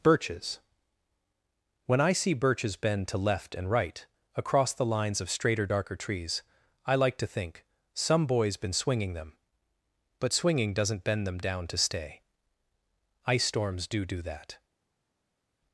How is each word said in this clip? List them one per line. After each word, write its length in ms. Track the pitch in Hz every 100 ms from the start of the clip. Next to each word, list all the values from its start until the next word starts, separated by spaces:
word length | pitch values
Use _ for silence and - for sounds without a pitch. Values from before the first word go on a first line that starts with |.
BIRCHES 580 | 156 160 - 87 - - _ _ _ _ _ _ _ _ _ _ _ _
When 160 | - 127
I 100 | 156
see 220 | 185 196
birches 420 | 139 135 123 113
bend 320 | - 110 101 95
to 100 | 101
left 340 | 101 101 -
and 160 | 95 92
right 340 | 117 87 - - _ _
Across 380 | - - 143 131
the 120 | -
lines 360 | 120 110 107 101
of 80 | 95
straighter 380 | - 117 110
darker 320 | 98 101 - 92
trees, 460 | - 95 82 - _ _ _ _
I 100 | -
like 220 | 135 131 -
to 100 | 110
think 380 | - 85 - _ _ _
some 300 | - - 160
boy's 300 | 147 123 107
been 180 | 95 92
swinging 420 | 90 - 120 95
them. 180 | 82 78 _ _ _ _ _ _ _ _ _
But 120 | 127
swinging 400 | - 175 151 107
doesn't 300 | 98 104 104
bend 240 | 107 107 98
them 120 | 90
down 280 | 95 92 87
to 80 | 87
stay. 440 | - 90 73 - _ _ _ _ _ _ _ _ _ _
Ice 180 | - 123
storms 440 | - 117 104 90 87
do 180 | 107
do 160 | 95 92
that. 380 | 85 76 - - _ _ _ _ _ _ _ _ _ _ _